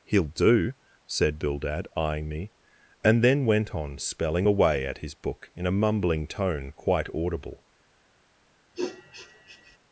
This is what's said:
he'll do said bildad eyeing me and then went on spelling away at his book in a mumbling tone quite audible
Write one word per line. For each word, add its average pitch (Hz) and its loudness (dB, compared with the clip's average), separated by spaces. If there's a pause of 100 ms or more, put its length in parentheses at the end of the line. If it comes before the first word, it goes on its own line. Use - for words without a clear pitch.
he'll 87 2
do 104 4 (320)
said 76 0
bildad 73 -4
eyeing 78 -2
me 78 -8 (520)
and 113 6
then 135 4
went 107 2
on 73 -6
spelling 85 0
away 85 4
at 65 -6
his 73 -10
book - -8
in 90 -4
a 92 0
mumbling 95 0
tone 76 -4
quite 87 -2
audible 80 -6 (2250)